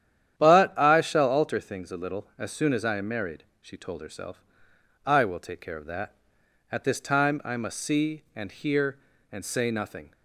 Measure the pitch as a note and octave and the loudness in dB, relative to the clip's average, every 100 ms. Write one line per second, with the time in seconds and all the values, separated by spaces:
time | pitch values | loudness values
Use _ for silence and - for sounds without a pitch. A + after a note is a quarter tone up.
0 | _ _ _ _ D#3 F3+ F#3+ - D3 D#3+ | _ _ _ _ 8 8 6 4 6 6
1 | D#3+ D#3+ C3 C#3 D3+ A2 - G2 F2 F2+ | 4 0 2 2 0 -4 -6 -12 -10 -8
2 | F2+ F#2+ - - A2 - D3+ A#2+ A2+ G2+ | -6 -8 -10 -10 -10 -2 0 0 -2 -4
3 | G2+ A#2 F#2 D2 _ _ - - - E2 | -4 -6 -6 -10 _ _ -20 -14 -12 -10
4 | D#2 - F#2 - _ _ - _ _ _ | -12 -12 -14 -16 _ _ -20 _ _ _
5 | C3+ D3 A2 F2 - F2+ - D#2+ D2+ E2+ | 2 2 2 -4 -10 -12 -10 -12 -8 -8
6 | G#2 _ _ _ _ _ _ A#2 - A#2+ | -8 _ _ _ _ _ _ -4 -4 -4
7 | - C#3 C#3+ D3 - A#2+ G#2+ - - D3 | -2 0 2 -2 -6 -6 -6 -8 -4 -2
8 | D#3 D#3 _ A2+ G2+ - D3+ C#3+ C#3 C3+ | -2 -8 _ -12 -12 -8 -2 0 -2 -6
9 | _ _ _ G#2 F#2 C3 A#2+ A2+ G2+ F2+ | _ _ _ -12 -6 -4 -2 -2 -6 -10
10 | D2+ _ | -16 _